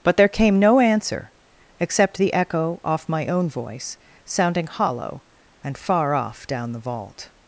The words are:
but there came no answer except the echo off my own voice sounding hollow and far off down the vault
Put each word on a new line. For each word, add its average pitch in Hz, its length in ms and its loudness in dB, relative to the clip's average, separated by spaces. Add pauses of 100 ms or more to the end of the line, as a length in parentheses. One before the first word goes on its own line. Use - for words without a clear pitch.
but 175 140 2
there 202 100 8
came 202 320 4
no 214 200 6
answer 220 520 0 (480)
except - 380 0
the 190 160 0
echo 170 500 -2
off 156 260 -4
my 160 180 -2
own 180 220 0
voice 120 480 -10 (280)
sounding 175 420 0
hollow 139 560 -4 (400)
and 139 140 -8
far 156 360 0
off 113 340 -4
down 120 260 -6
the 117 60 -8
vault 113 520 -10 (160)